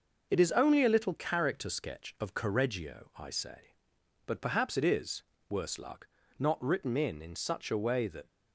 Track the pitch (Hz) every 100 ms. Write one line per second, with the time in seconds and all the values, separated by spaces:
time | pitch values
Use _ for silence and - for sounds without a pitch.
0 | _ _ _ 151 175 233 302 294 247 220
1 | 196 - - 175 151 - 95 - - 67
2 | - _ 98 - 110 104 135 98 76 57
3 | - - 71 - 64 64 - _ _ _
4 | _ _ - 110 123 175 254 139 160 107
5 | - - _ _ _ 101 80 - 64 -
6 | - _ _ - 143 156 127 180 131 123
7 | 143 76 82 85 - 170 - 107 110 127
8 | 110 76 - _ _